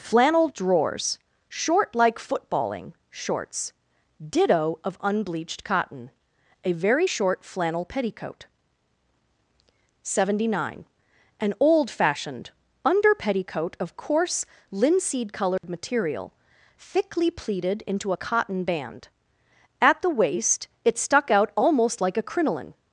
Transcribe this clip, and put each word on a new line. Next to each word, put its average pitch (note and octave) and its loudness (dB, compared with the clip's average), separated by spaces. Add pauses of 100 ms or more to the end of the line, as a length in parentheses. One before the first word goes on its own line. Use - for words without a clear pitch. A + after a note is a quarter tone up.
Flannel D4+ 4
drawers, F#3 0 (280)
short - 0
like A#3 2
footballing" G#2+ -4 (200)
shorts," - -6 (480)
ditto E3 0
of F#3 -6
unbleached F#3 -4
cotton. C#3 -4 (560)
A F#3 0
very A3 2
short F#3+ -2
flannel E3+ -4
petticoat. - -8 (1500)
Seventy G#3 0
nine D3 -6 (540)
An G#3 0
old D4 4
fashioned C#3+ -2 (380)
under G4+ 4
petticoat F#3+ -2
of - -8
coarse, - -2 (240)
linseed B3 0
coloured F#3 -2
material, E3 -4 (460)
thickly E4+ -2
pleated F#3+ -4
into G3 -2
a F3+ -2
cotton G3 -2
band C#3 -6 (720)
at D4 4
the F#4 2
waist A3 0 (160)
it A3+ 2
stuck - 2
out G#3+ 4
almost A#3+ 2
like F#3 0
a A3 -2
crinoline. E3+ -2 (180)